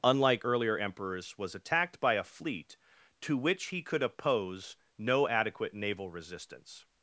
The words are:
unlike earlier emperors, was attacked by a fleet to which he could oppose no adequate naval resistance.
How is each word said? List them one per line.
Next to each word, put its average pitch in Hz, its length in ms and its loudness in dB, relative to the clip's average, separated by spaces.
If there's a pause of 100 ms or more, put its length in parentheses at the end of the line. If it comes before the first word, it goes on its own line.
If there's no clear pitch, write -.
unlike 131 400 6
earlier 117 340 2
emperors, 95 600 -6
was 95 180 -6
attacked 170 440 -2
by 120 160 4
a 98 80 2
fleet 117 540 -10 (440)
to 147 160 0
which 160 300 0
he 180 160 -6
could 151 200 -2
oppose 101 760 -2 (200)
no 127 300 2
adequate 110 460 0
naval 101 360 -4
resistance. 82 760 -14 (180)